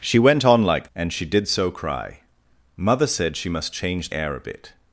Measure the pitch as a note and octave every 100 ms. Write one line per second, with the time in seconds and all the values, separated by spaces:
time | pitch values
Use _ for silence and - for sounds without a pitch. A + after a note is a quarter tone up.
0 | - A#2 B2+ D3+ B2+ A#2 G2 D2+ - -
1 | E2+ - D#2+ G2+ G2+ - F#2 - D#2+ C2
2 | G1+ - _ _ _ _ _ - F#2+ C3
3 | D3+ - E2 D2+ F2 E2 - - F2+ F2+
4 | E2 D#2 D2+ C2+ - - - _ _